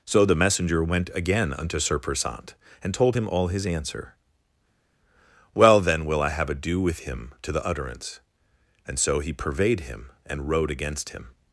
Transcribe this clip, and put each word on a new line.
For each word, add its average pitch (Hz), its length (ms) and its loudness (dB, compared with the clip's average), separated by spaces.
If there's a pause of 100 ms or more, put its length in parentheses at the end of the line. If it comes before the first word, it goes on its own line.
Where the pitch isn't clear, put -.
So 101 200 6
the 92 100 4
messenger 85 480 2
went 87 300 0
again 92 400 0
unto 80 260 -4
Sir 73 200 0
Persant - 560 -6 (280)
and 98 100 -4
told 127 220 4
him 117 140 -2
all 90 200 0
his 98 200 -2
answer. - 480 -6 (1400)
Well 107 260 10
then 82 260 0
will 76 160 2
I 73 80 2
have 76 200 -4
ado 80 300 -2
with 90 200 0
him 60 420 -10
to - 100 -8
the 78 120 -2
utterance, 65 560 -6 (680)
and 67 100 -6
so 73 220 0
he 76 120 -4
purveyed 92 500 0
him 60 280 -14 (160)
and 73 220 -6
rode 78 240 0
against 71 380 -6
him. - 240 -16 (180)